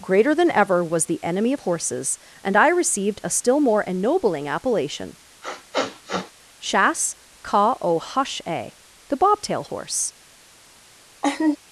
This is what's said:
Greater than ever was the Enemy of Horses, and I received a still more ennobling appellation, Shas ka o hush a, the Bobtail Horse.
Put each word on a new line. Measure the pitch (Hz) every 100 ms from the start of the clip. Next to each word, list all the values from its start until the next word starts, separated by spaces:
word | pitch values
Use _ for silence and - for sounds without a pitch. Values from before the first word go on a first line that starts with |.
Greater | - 190 240
than | 311 349
ever | - 196 175
was | 170 165
the | - 165
Enemy | 170 180 226
of | 277
Horses, | - 170 - 123 135 - - -
and | 196
I | 202 269
received | 359 320 - 196 202
a | 175
still | - 240 277
more | 277 214
ennobling | - 185 214 359 226 156 143
appellation, | 156 262 202 127 - 92 - - - - - - - - - - 185 - - - -
Shas | - 202 220 330 - - - -
ka | - 208 208 262
o | 175 165
hush | - - 269 - -
a, | 151 107 - - - -
the | 269
Bobtail | 381 415 - 143
Horse. | - - - - - - - - - - - - - - - - 285 285 311 294 -